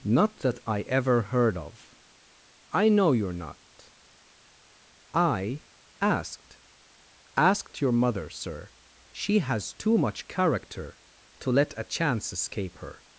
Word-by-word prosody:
'Not 140 - +3
that 125 -2 -1
I 110 -2 -1
ever 125 -3 +1
heard 120 -6 +3
of.' 75 -4 -14 0.8
'I 215 +3 +5
know 200 -6 +6
you're 100 -8 0
not. 85 - -11 1.5
I 110 +10 +1 0.4
asked - - -2 0.8
asked 185 +5 +3
your 135 -3 +3
mother, 120 -4 +1
sir. - - -9 0.4
She 210 +1 +1
has 110 - -3
too 220 +1 +2
much - - -2
character 185 -3 -2 0.4
to - - -2
let 140 +4 +3
a 110 - -5
chance 125 -5 -1
escape 95 +1 -4
her. - - -14
125 Hz, 125 wpm, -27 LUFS, 105-160 Hz, 1.5 s, know